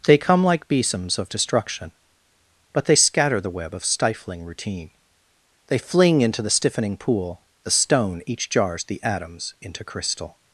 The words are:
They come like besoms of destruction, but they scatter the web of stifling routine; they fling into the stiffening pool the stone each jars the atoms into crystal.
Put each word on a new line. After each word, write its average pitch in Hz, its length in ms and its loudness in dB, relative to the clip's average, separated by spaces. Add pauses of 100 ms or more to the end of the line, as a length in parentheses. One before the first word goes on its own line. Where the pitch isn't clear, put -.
They 147 120 10
come 180 260 4
like 175 240 2
besoms 104 520 0
of 95 100 -6
destruction, - 600 -4 (800)
but 143 120 0
they 156 100 6
scatter 143 440 2
the 95 120 -4
web 87 240 -8
of 92 100 -10
stifling 95 600 -4
routine; 85 480 -8 (760)
they 139 100 0
fling 170 460 4
into 113 180 2
the 104 160 -2
stiffening 107 400 0
pool 92 460 -2 (220)
the - 60 -8
stone 98 560 0
each 120 220 -6
jars 92 340 0
the - 200 -8
atoms 85 580 -6
into - 240 -14
crystal. - 560 -10 (140)